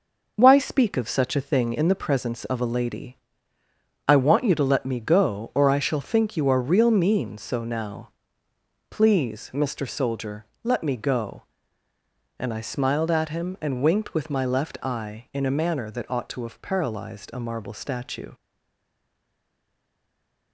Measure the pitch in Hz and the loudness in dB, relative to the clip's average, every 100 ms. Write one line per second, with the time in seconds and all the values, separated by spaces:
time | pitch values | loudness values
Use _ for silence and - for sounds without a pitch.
0 | _ _ _ - 254 277 - - 240 - | _ _ _ 6 8 8 6 2 2 0
1 | 113 - 127 139 - 135 117 120 165 190 | -2 0 0 -2 0 0 0 2 2 0
2 | - 139 120 117 - 123 120 120 120 113 | 0 0 0 -6 -4 -2 0 -2 -2 -6
3 | 123 - _ _ _ _ _ _ _ _ | -12 -16 _ _ _ _ _ _ _ _
4 | - 143 131 202 240 156 135 135 135 123 | 4 4 6 4 4 2 2 0 0 -6
5 | 107 160 147 101 113 139 139 139 - 147 | 2 2 4 -2 -4 2 4 2 -2 -4
6 | - 226 220 - 139 131 123 190 233 214 | 0 0 0 0 2 2 2 4 4 4
7 | 175 214 107 110 - 120 117 117 107 104 | 2 0 -2 -8 -6 -4 -2 -4 -6 -8
8 | 110 _ _ _ _ _ _ _ _ - | -16 _ _ _ _ _ _ _ _ 2
9 | 220 196 123 - - 139 147 - 135 - | 4 4 0 -6 -8 -4 -4 -4 -8 -2
10 | 123 113 107 104 - _ 233 254 156 123 | -2 -2 -6 -10 -14 _ -4 -2 -2 -2
11 | 139 127 104 - _ _ _ _ _ _ | -2 -2 -4 -10 _ _ _ _ _ _
12 | _ _ _ _ 127 110 110 - 135 147 | _ _ _ _ -4 -4 -6 -2 0 0
13 | 160 165 156 165 180 185 156 123 147 202 | 0 -2 -2 -4 -6 -6 -4 0 2 2
14 | 208 160 - 139 131 127 135 - 131 117 | -2 -4 -2 -2 0 0 -2 -6 -6 -4
15 | 107 107 - 139 135 143 170 151 107 113 | -6 -10 -8 -4 -2 0 -2 -2 -4 -8
16 | - 123 - - 117 - - 190 139 107 | -4 -6 -6 -8 -10 -10 -6 -2 -2 -4
17 | 104 104 - 123 117 117 104 101 - 123 | -8 -12 -10 -8 -6 -6 -8 -10 -8 -8
18 | 120 - - 127 _ _ _ _ _ _ | -8 -12 -12 -16 _ _ _ _ _ _
19 | _ _ _ _ _ _ _ _ _ _ | _ _ _ _ _ _ _ _ _ _
20 | _ _ _ _ _ | _ _ _ _ _